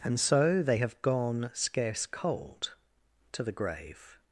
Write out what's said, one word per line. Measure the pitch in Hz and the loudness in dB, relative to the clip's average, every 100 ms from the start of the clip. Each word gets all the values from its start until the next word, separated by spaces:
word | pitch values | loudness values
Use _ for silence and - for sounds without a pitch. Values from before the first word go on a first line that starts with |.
And | 123 120 | -2 0
so | - 143 156 185 | 4 6 6 4
they | 143 113 | 2 2
have | 120 - | 2 0
gone | 135 131 120 117 120 | 0 2 0 -2 -4
scarce | - - - 113 107 - | -4 -4 -2 -2 -4 -8
cold | - 180 - 71 - - - _ _ _ _ _ | -4 -4 -4 -8 -8 -10 -10 _ _ _ _ _
to | - | -6
the | 113 | -6
grave. | 98 98 78 76 76 - - _ | -2 -4 -4 -12 -16 -20 -20 _